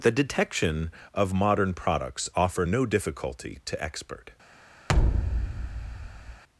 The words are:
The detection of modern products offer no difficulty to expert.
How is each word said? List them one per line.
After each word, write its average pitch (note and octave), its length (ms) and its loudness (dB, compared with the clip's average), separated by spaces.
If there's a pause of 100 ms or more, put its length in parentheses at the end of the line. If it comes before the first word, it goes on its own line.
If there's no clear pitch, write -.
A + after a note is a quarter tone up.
The A#2 80 6
detection G#2+ 800 0 (220)
of G2 180 0
modern F#2+ 440 2
products C#2 600 -2
offer F2+ 280 2
no A2 220 2
difficulty C#2+ 800 -4
to - 180 -6
expert. - 500 -10 (2250)